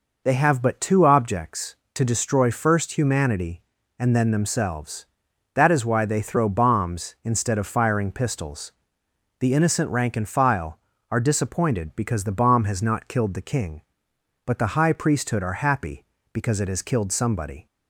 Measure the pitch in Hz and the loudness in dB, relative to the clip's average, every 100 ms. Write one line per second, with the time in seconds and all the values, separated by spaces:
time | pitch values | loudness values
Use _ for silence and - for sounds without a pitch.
0 | _ _ 131 131 147 131 123 - - 190 | _ _ -2 2 2 4 0 -2 0 6
1 | 151 143 120 92 80 - - _ _ - | 6 6 2 -6 -8 -12 -12 _ _ -4
2 | 127 117 - 139 123 - 156 165 - - | -2 0 0 2 2 2 2 2 0 -2
3 | 143 135 135 101 85 87 _ _ _ _ | 0 2 2 0 -4 -8 _ _ _ _
4 | 123 120 113 110 104 - 98 78 80 - | 2 2 2 0 0 -2 -2 -4 -12 -16
5 | - _ _ _ _ - 160 160 113 113 | -16 _ _ _ _ 4 4 4 2 0
6 | 107 110 107 120 107 95 120 113 87 87 | 2 -2 -2 0 0 4 4 4 0 -6
7 | - _ 113 113 - 107 98 120 113 104 | -10 _ -4 -2 0 -2 -2 0 2 0
8 | 98 - 123 - 78 73 - _ _ _ | -2 -4 -6 -4 -10 -12 -16 _ _ _
9 | _ _ _ _ 127 139 165 - 156 117 | _ _ _ _ 0 2 2 0 -2 -2
10 | 123 113 104 - 131 101 80 - _ _ | -2 -4 -4 0 2 2 -4 -12 _ _
11 | _ 117 120 147 135 - 170 98 78 - | _ -2 0 0 -4 -2 -2 -2 -4 -8
12 | 107 113 101 95 120 123 104 92 113 113 | -4 -4 -4 0 4 4 2 -2 -2 -4
13 | _ 131 107 92 - 147 90 78 _ _ | _ -4 -2 -4 -6 -6 -6 -10 _ _
14 | _ _ _ _ - 120 107 156 160 156 | _ _ _ _ -6 -2 -2 0 0 2
15 | 156 143 - 110 90 95 143 139 78 69 | 0 0 0 -4 -4 -2 -2 -2 -4 -12
16 | _ _ _ 110 123 104 95 92 - 127 | _ _ _ -6 -2 -2 -2 -4 -2 -2
17 | 101 - 120 98 76 69 _ _ | -2 -2 -2 -2 -6 -12 _ _